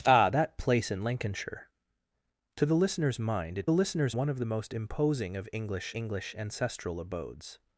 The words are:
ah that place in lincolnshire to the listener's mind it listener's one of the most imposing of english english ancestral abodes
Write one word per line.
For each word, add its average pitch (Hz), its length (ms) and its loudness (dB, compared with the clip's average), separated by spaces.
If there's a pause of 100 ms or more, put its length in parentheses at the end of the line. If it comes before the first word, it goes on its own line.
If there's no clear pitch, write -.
ah 113 280 8
that 151 260 2
place 120 320 2
in 98 140 -2
lincolnshire - 640 -4 (840)
to - 100 4
the 151 80 2
listener's 160 460 2
mind 98 400 -2
it 98 100 -2
listener's 160 460 2
one 135 120 0
of 131 120 -4
the 120 60 0
most 110 280 -4
imposing 113 640 -2
of 98 160 -6
english 101 420 -4
english 107 420 -6
ancestral 101 640 -4
abodes 82 600 -8 (180)